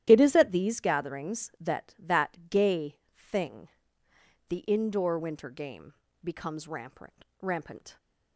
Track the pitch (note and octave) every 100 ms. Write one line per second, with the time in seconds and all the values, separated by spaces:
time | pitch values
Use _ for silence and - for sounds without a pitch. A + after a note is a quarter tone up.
0 | - A3 C#4+ E4 C4 F3+ G3 A3+ F#3 D3
1 | C#3 C#3 D3+ A3+ - _ E3 D3 - _
2 | D#3+ E3+ D3 - E3+ G3+ G3+ F3 D3 -
3 | _ _ - G3+ D3 G#2+ E2 _ _ _
4 | _ _ _ _ _ F3 - G#3+ A3 G3+
5 | F3+ E3+ D#3+ D3+ C#3 C3 C#3+ F#2+ D2+ _
6 | _ _ E3+ - E3 D#3 D3 D3+ B2 -
7 | - _ _ _ F#3+ E3+ - - - -
8 | _ _ _